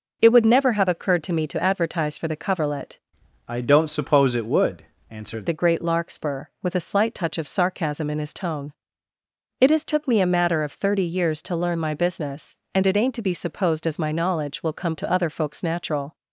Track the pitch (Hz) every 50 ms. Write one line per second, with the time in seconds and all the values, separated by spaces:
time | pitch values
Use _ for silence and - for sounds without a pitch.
0 | _ _ _ _ 233 226 226 240 214 220 233 269 269 262 220 208 190 185 170 _
1 | - - 180 170 - - 170 160 156 151 - 170 - 185 190 - 170 160 - 175
2 | 156 151 - - - 151 156 - - - 190 - 156 147 147 143 - _ - _
3 | _ _ _ _ _ _ _ _ _ - 120 123 123 117 143 156 160 151 - -
4 | 131 - 151 143 139 127 120 120 107 113 131 180 196 110 92 - - _ _ _
5 | _ _ 110 107 107 - - 110 101 170 160 - 175 170 170 - - 170 165 165
6 | 170 - - - - 151 143 135 151 _ _ _ - 180 - 180 - - - 196
7 | 214 226 - - 180 160 - - 151 - - - 175 185 _ - 175 151 147 -
8 | 151 147 151 151 151 147 - - - 175 160 147 139 147 - _ _ _ _ _
9 | _ _ _ _ _ _ _ _ _ _ _ _ 247 277 311 311 - - 302 302
10 | _ - 233 214 185 180 180 175 175 175 170 156 151 147 - _ - 202 208 196
11 | 180 170 170 185 175 165 156 - - - 180 165 175 175 170 165 160 156 151 151
12 | 175 180 - - 156 143 139 160 - - - _ _ _ _ 190 190 190 185 202
13 | 226 262 247 - 196 196 180 - - 160 - - 202 170 160 156 - 165 147 -
14 | 160 151 156 165 165 185 180 160 147 147 - - - 160 151 - - 170 160 -
15 | - - 180 180 175 156 - - 156 147 - - - 165 165 175 - - 160 143
16 | 139 143 _ _ _ _